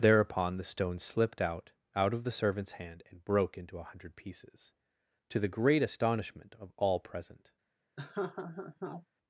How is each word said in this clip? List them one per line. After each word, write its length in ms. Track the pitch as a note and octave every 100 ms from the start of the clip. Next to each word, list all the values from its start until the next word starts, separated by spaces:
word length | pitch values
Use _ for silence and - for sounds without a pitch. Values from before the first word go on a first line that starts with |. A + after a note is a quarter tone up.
Thereupon 540 | A2 A2 G#2 - F2+
the 80 | F#2
stone 340 | F2+ - F#2 F2+
slipped 440 | - - A2 -
out 320 | F2 E2+ - _ _
out 160 | G2 G2
of 120 | A#2
the 80 | A#2+
servant's 400 | - G#2+ G2 G2
hand 320 | - E2+ E2+ -
and 120 | F2+
broke 320 | - G2+ F#2
into 220 | - F2 F2
a 60 |
hundred 320 | E2+ F#2 F2
pieces, 580 | - G2 E2+ - _ - _ _ _ _ _ _
to 100 | G#2+
the 80 | G2+
great 360 | A2 B2 D3+
astonishment 720 | B2 - A2+ A2+ G2 - - -
of 140 | F#2+
all 240 | - G2+ F2
present. 520 | - F2+ - - _ _ _ _ _ - - - - - - E3 F#3 - E3+ E3+ _ _